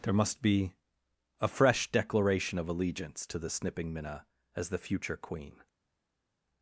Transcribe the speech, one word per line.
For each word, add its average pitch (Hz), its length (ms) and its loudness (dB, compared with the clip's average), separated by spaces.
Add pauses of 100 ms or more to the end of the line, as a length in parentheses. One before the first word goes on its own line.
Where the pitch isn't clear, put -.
"There 104 100 2
must 104 280 2
be 98 320 4 (680)
a 107 80 0
fresh - 420 4
declaration 101 680 2
of 82 120 -2
allegiance 87 580 -4
to - 120 -6
the 82 100 -6
Snipping 85 420 -4
Minna 76 360 -8 (280)
as - 140 -6
the 92 80 -2
future - 400 -4
Queen." - 440 -12 (1000)